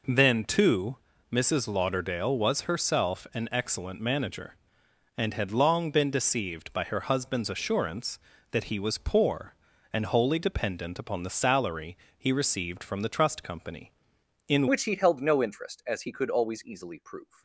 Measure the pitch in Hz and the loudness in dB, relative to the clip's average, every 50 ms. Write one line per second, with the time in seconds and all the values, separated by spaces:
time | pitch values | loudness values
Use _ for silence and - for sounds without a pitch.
0 | _ - 123 127 139 131 120 113 104 - - - 208 180 120 92 92 113 131 _ | _ 2 4 6 6 6 6 4 0 2 4 6 6 6 4 4 0 -4 -6 _
1 | _ _ _ _ _ _ 120 123 131 - 165 139 110 - 101 98 90 80 90 92 | _ _ _ _ _ _ 0 2 2 2 2 0 0 0 0 2 2 2 0 0
2 | 85 90 90 85 92 123 139 120 104 113 143 - - - 175 165 - - 160 135 | -2 -2 -2 -2 0 0 0 2 2 2 2 0 -2 -2 -2 -2 0 0 2 2
3 | 98 90 92 - - - - 113 117 113 113 123 120 - - 98 90 92 92 - | 2 0 -2 -4 -8 -10 -6 -6 -6 -2 -2 -4 -2 -2 -6 -6 -6 -8 -8 -4
4 | 110 117 135 147 123 92 - - - - - _ _ _ _ _ _ _ _ _ | -2 -2 0 0 -2 -4 -6 -10 -12 -14 -16 _ _ _ _ _ _ _ _ _
5 | _ _ _ - 117 107 104 113 104 95 104 120 139 156 170 170 170 160 143 151 | _ _ _ -2 -2 -2 0 -2 -4 0 2 4 4 4 4 2 0 2 2 2
6 | 143 143 135 135 - - - 123 101 92 85 80 - - - 92 87 - 110 98 | 2 2 0 0 0 0 -2 -2 -2 -4 -8 -10 -12 -6 -4 -4 -4 -2 -4 -4
7 | - - 131 131 123 - 135 123 110 - 110 - - - 220 196 113 80 82 - | 0 0 0 -2 0 -2 -4 -4 -2 -4 -6 -6 -4 -2 0 0 0 -2 -4 -6
8 | - - - - _ - - _ _ _ - 113 - - 110 101 98 110 110 - | -8 -8 -10 -12 _ -20 -20 _ _ _ -4 -4 -2 -2 -6 -2 -2 -2 -4 -4
9 | - - - 214 208 131 85 - - - - _ _ _ _ _ _ _ - 107 | -4 2 2 4 4 2 0 -4 -10 -16 -20 _ _ _ _ _ _ _ -4 -2
10 | 107 95 - 120 120 135 156 165 170 190 - - - 101 92 85 87 85 90 - | -2 2 4 4 4 4 2 0 0 -2 -2 0 -2 -2 -2 -4 -6 -8 -8 -8
11 | 113 - 104 90 87 90 - - - 127 131 139 120 95 82 80 78 82 87 _ | -6 -6 -4 -4 -4 -6 -4 0 2 4 4 4 2 0 -2 -4 -8 -10 -14 _
12 | - _ _ _ - 135 131 139 143 - - 98 90 85 87 107 - - 101 98 | -20 _ _ _ -2 0 0 2 0 0 -2 -2 -4 -6 -8 -10 -8 -6 -4 -4
13 | 104 110 - - 156 151 - - - - 87 - - 87 82 80 - - _ _ | -4 -4 2 2 2 2 0 -6 -10 -10 -12 -10 -10 -10 -12 -12 -16 -18 _ _
14 | _ _ _ _ _ _ _ _ _ - 147 143 139 240 277 - - 226 196 - | _ _ _ _ _ _ _ _ _ 2 2 4 4 4 2 0 0 -4 -2 4
15 | 196 175 165 123 135 156 151 135 123 104 101 - - - - _ _ - 110 - | 4 4 4 4 2 2 4 4 2 0 -2 -10 -16 -16 -16 _ _ -6 -6 -4
16 | - 120 107 - 135 110 - 120 117 110 113 107 - - 110 87 92 87 85 76 | -6 -10 -4 -4 -2 0 2 2 2 0 -2 -8 -10 -14 -14 -12 -12 -12 -12 -14
17 | _ - - - - _ _ _ | _ -14 -16 -16 -16 _ _ _